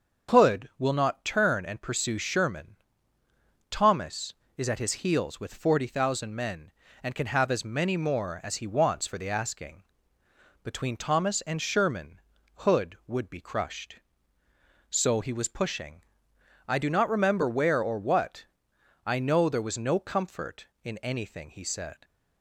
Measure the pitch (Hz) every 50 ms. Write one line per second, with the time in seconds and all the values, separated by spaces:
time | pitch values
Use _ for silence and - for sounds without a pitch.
0 | _ _ _ _ _ - 226 247 214 131 101 95 117 - _ - 127 135 139 143
1 | 139 131 - _ _ - - 214 214 185 127 101 87 90 107 - - - 117 -
2 | - 123 113 107 - - - 180 185 139 92 76 73 - - _ _ _ _ _
3 | _ _ _ _ _ _ _ _ _ _ _ _ _ _ - - 202 214 196 135
4 | 87 76 - - - - - _ _ _ _ - 131 123 110 - 120 101 - -
5 | - 185 170 135 92 71 - - 107 - - - - 160 156 147 131 123 - 139
6 | 131 135 131 - 120 107 107 113 120 113 92 80 76 - _ _ _ - - -
7 | - 127 127 - 139 107 131 139 131 127 127 113 - 110 113 143 170 190 190 175
8 | 156 151 143 120 101 90 82 90 - 104 - - 117 101 101 139 160 - 87 -
9 | - - - 92 92 98 104 107 113 - - - - 73 82 85 _ _ _ _
10 | _ _ _ _ _ _ _ _ _ _ _ _ _ 113 - - 131 127 117 -
11 | - - 151 160 180 196 208 - - 156 160 156 - - - 208 202 180 120 90
12 | 76 73 87 - _ _ _ _ _ _ _ - - 202 185 127 95 85 - -
13 | _ - 113 127 113 - - 87 _ - - 113 90 76 - - - _ - -
14 | _ _ _ _ _ _ _ _ _ _ _ _ _ _ _ _ _ _ - -
15 | - 127 117 110 104 127 120 117 113 - _ - 190 - - - 80 76 78 90
16 | _ _ _ _ _ _ _ _ _ _ _ _ _ - 123 139 131 147 151 190
17 | 226 220 220 214 196 190 202 190 156 123 117 131 147 165 156 127 107 113 113 104
18 | 98 123 170 185 - - - - - _ _ _ _ _ _ _ _ _ _ _
19 | _ 107 123 127 131 135 151 170 170 156 135 120 107 110 107 117 113 127 156 202
20 | _ - - 196 190 - - - 73 62 - - - _ _ _ _ 120 110 104
21 | - 123 131 127 110 - _ 92 76 76 - 98 85 - - - 87 76 - _
22 | - _ _ _ _ _ _ _